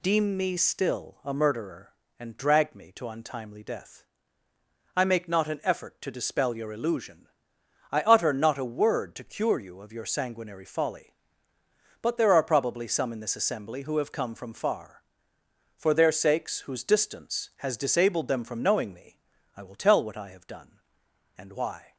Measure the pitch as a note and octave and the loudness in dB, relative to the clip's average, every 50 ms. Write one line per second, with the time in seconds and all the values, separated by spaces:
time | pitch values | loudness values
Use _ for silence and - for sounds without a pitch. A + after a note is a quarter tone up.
0 | - F#3 G#3 G#3+ G#3 G3+ G3 F#3+ F#3+ F#3 F3+ E3+ - - - - F#3+ E3+ B2 G2+ | 2 2 2 2 2 2 0 -2 -2 -2 -2 0 -2 -2 0 0 0 0 0 -2
1 | - E2 - _ - C#3+ C3+ C#3+ D3+ D3 C3+ A#2+ G#2+ F#2+ E2+ F2+ - - _ _ | -6 -12 -18 _ -8 -6 0 2 2 2 2 0 -6 -10 -12 -16 -18 -20 _ _
2 | _ _ _ _ A#2+ A#2 A2+ - B2+ C#3+ D3 D#3 D3+ - - G2+ E2+ F#2 _ - | _ _ _ _ -12 -12 -10 -4 2 4 4 4 4 2 -6 -18 -20 -18 _ -10
3 | C3 A#2 A2 A2+ A2+ - - A#2 A2 G#2+ G#2 G#2 G#2+ - A#2+ G#2 - - - - | -8 -8 -8 -10 -12 -10 -10 -10 -10 -10 -14 -14 -10 -8 -10 -10 -10 -16 -20 -20
4 | _ _ _ _ _ _ _ _ _ _ _ _ _ _ _ _ _ _ _ F3+ | _ _ _ _ _ _ _ _ _ _ _ _ _ _ _ _ _ _ _ 0
5 | F#3 F#3+ F#3 F3 F3 E3+ E3+ E3 D#3 D3+ D#3 D3 - F#3+ E3 - - G2 _ _ | 2 4 2 0 0 2 2 2 2 0 -4 -2 0 0 0 0 -4 -14 _ _
6 | - C#3 A#2 B2+ - - - D#3 C3+ B2 A#2 A2+ A2 G#2+ G#2+ G#2+ C3 E3 E3+ C3+ | -12 -10 -8 -6 -8 -4 0 0 0 0 0 -4 -6 -8 -6 -4 -2 -2 -2 -2
7 | - - E2+ E2 _ _ _ _ _ _ _ _ _ _ _ _ _ _ - D3+ | -4 -10 -18 -20 _ _ _ _ _ _ _ _ _ _ _ _ _ _ -2 0
8 | - G#3 A3+ A3 F3 D#3 C3+ C3+ D3+ D#3 C#3 C#3 C3 A#2+ A#2 C#3 G3+ A3+ F#3+ B2+ | 6 6 6 6 6 2 2 4 4 4 4 2 -4 -6 0 0 2 2 2 0
9 | G2+ F2 F2 - A#2 - - - G#3+ A#3 G3 C3+ G2+ F#2 F2+ F#2+ G2+ G#2+ A2 A2+ | -2 -4 -10 -16 -16 -14 -4 -2 2 2 2 0 -2 -8 -12 -14 -14 -10 -10 -8
10 | G#2+ - - D3+ C3+ B2 A#2 A2+ A2+ G#2+ G2+ F#2+ F#2+ - - E3 D3+ B2+ G2 D2+ | -6 -4 -4 -4 -4 -4 -6 -8 -10 -10 -10 -12 -14 -8 -4 -2 -2 -2 -4 -8
11 | - _ _ _ _ _ _ _ _ _ _ _ _ _ _ _ _ _ _ _ | -16 _ _ _ _ _ _ _ _ _ _ _ _ _ _ _ _ _ _ _
12 | - A#3+ A#3+ A#3+ A3+ G#3 F#3 E3 - - E3 C#3+ C3 B2 G#2+ A#2+ A#2+ A2 - - | -2 -2 2 4 6 8 8 8 6 6 4 4 4 2 -4 -6 -6 -4 -2 -2
13 | C3+ A#2+ A2+ A2 A2 G#2+ - G#2+ - - B2+ A2 G#2 G#2+ A#2 C#3 C3+ D3+ D3+ D3+ | -2 -2 -4 -6 -6 -8 -6 -4 -4 -4 -4 -6 -8 -8 -8 -8 -6 -2 -2 -2
14 | C#3+ - - - C3 A#2 A2+ - C3+ A2+ A2 - - D3 A#2 F2+ E2 - - - | -2 -2 -4 -4 -4 -4 -4 -8 -10 -12 -8 -4 -2 -2 -2 -2 -8 -18 -20 -20
15 | _ _ _ _ _ _ _ _ _ _ _ _ _ _ _ _ - D#3 D3+ D#3 | _ _ _ _ _ _ _ _ _ _ _ _ _ _ _ _ 0 2 6 6
16 | E3 D#3+ D#3 - - D#3 D3+ E3 - - - - - - C3 A#2+ - - G#3 G#3 | 6 6 4 4 2 2 2 2 0 -6 -10 -10 -8 -8 -8 -8 2 2 2 2
17 | - - - F2 D2+ _ - - - - _ - - C3+ A#2+ A2+ C#3 B2+ - E3+ | 2 -4 -6 -14 -10 _ -8 -8 -8 -10 _ -8 -6 -6 -4 -4 -4 0 2 4
18 | F#3 G3+ F3 E3+ C#3+ A#2+ C3+ B2 A#2 - A#2+ A2+ C3 F#3 G#3+ F3+ B2+ G#2 F2 F2+ | 4 4 2 0 0 0 -2 -2 -2 -6 -6 0 2 2 2 2 0 -4 -8 -16
19 | F#2+ - _ _ _ _ _ _ _ _ _ - G2+ F2+ G2 - - G3 G#3+ E3+ | -20 -20 _ _ _ _ _ _ _ _ _ -16 -16 -16 -14 2 4 4 4 4
20 | A#2+ G#2+ G2 A2 G2+ G2 F#2+ F#2 _ - - E2+ D2 - _ _ _ _ _ _ | 2 -2 -8 -10 -10 -10 -14 -18 _ -14 -14 -14 -14 -20 _ _ _ _ _ _
21 | _ _ _ _ _ _ _ - F#2+ G2 F#2+ A#2 B2+ A2 F#2 F2 - - _ | _ _ _ _ _ _ _ -18 -16 -12 -6 -4 -4 -4 -4 -8 -16 -20 _